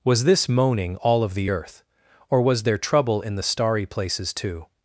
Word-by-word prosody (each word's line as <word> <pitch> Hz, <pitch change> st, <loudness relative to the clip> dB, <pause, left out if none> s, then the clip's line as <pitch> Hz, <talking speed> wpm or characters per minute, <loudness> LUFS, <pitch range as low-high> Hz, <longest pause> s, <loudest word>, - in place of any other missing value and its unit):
Was 125 Hz, -2 st, +3 dB
this 185 Hz, 0 st, +4 dB
moaning 120 Hz, -8 st, +1 dB
all 115 Hz, +3 st, +2 dB
of 95 Hz, -3 st, -6 dB
the 100 Hz, 0 st, -2 dB
earth, 80 Hz, -10 st, -6 dB, 0.4 s
or 130 Hz, -2 st, +3 dB
was 125 Hz, -4 st, +2 dB
there 110 Hz, -2 st, +2 dB
trouble 115 Hz, -3 st, +1 dB
in 105 Hz, -2 st, -7 dB
the 95 Hz, -, -5 dB
starry 110 Hz, -1 st, 0 dB
places 95 Hz, -2 st, -4 dB
too? 85 Hz, -6 st, -7 dB
110 Hz, 200 wpm, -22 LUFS, 95-125 Hz, 0.4 s, this